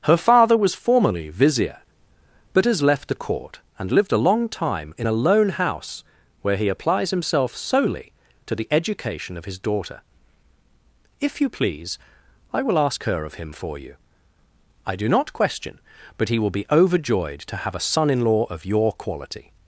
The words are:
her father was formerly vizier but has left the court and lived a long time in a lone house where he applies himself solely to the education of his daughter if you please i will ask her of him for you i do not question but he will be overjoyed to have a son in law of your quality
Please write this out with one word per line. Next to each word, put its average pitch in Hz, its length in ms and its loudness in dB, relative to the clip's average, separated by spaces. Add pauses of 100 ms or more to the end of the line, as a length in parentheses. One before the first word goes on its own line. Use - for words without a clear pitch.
her 160 120 6
father 233 400 6
was 202 160 2
formerly 117 560 0
vizier 113 500 2 (720)
but 190 120 2
has 214 160 0
left 143 260 2
the - 80 -4
court - 440 -6 (180)
and 95 140 -4
lived 196 200 2
a 110 120 2
long 220 260 2
time 82 480 -4
in 117 100 -2
a 110 80 0
lone 190 360 4
house 147 560 -6 (360)
where 101 140 0
he 101 140 0
applies 185 420 -2
himself 160 440 -2
solely 185 580 -2 (340)
to - 80 -2
the 110 160 -6
education 123 680 -4
of 85 80 -10
his 92 140 -8
daughter 104 420 -4 (1160)
if - 220 -4
you 277 80 2
please 85 500 -4 (540)
i 262 100 -2
will 208 160 2
ask 143 240 0
her 85 220 -2
of 78 100 -10
him 80 160 -10
for 76 260 -8
you 67 180 -14 (920)
i 95 80 -4
do 104 140 -2
not 240 240 0
question - 460 -2 (380)
but 107 120 0
he 117 100 0
will 104 120 0
be 98 200 -4
overjoyed 135 680 2
to - 160 -10
have - 180 -6
a 90 100 -6
son 156 240 2
in 127 140 2
law 113 220 2
of - 200 -10
your 107 280 0
quality - 600 -10 (140)